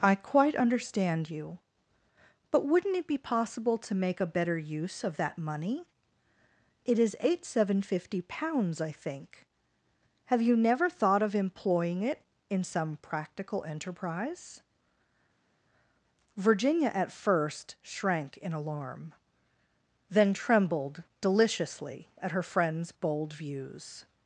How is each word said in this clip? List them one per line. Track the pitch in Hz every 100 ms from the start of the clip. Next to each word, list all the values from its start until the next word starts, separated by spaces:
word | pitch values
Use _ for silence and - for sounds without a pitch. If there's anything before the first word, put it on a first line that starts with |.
"I | 196
quite | 196 - 277 285
understand | - 240 240 - 208 185 160 160
you. | 156 156 175 _ _ _ _ _ _ _ _ _
But | -
wouldn't | 277 349 392 370
it | -
be | 285
possible | - 226 226 - 226 226
to | -
make | 190 185 180
a |
better | 175 175 170 165
use | 151 151 175 -
of | 226 156
that | 151 -
money? | 156 151 170 294 349 _ _ _ _ _ _ _ _ _
It | - 226
is | 226 -
eight | 262 349
seven | - 233 202 196
fifty | - 180 - 185
pounds, | - - 320 294 185 156
I | 156
think? | - 160 139 160 - _ _ _ _ _ _ _ _
Have | - 247
you | 233
never | 233 226 254 349
thought | - 202 202
of | 214
employing | 208 190 - 202 175 170 180
it | 226 - _ _ _
in | 190
some | 180 175 160 147
practical | - 156 151 - 196 202
enterprise?" | 160 156 - 175 180 170 254 359 - - _ _ _ _ _ _ _ _ _ _ _ _ _ _ _ _ _ 208
Virginia | 196 202 247 330 269
at | 190 180
first | - 220 175 151 - - -
shrank | - - 196 165 143 -
in | 180
alarm, | 160 151 147 131 - 156 _ _ _ _ _ _ _ _ _ _
then | 185 202
trembled | 196 - 226 185 160 139 151 - _
deliciously | 196 196 220 - 160 - 143 123 165 -
at | 185
her | 185
friend's | 165 190 170 160 170
bold | _ 165 151 156
views. | 151 151 139 135 143 - - - _